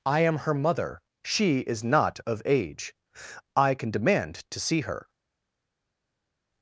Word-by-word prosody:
"I 150 +4 +3
am 165 -1 +4
her 155 +1 -1
mother. 155 +4 -1 0.2
She 175 - +2
is 120 -2 -5
not 115 - +3
of 115 -2 -4
age. 130 - -1 0.6
I 135 0 +5
can 130 -5 -6
demand - - +1
to - - -7
see 165 -1 +1
her. 125 - -8
140 Hz, 135 wpm, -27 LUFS, 120-155 Hz, 0.6 s, I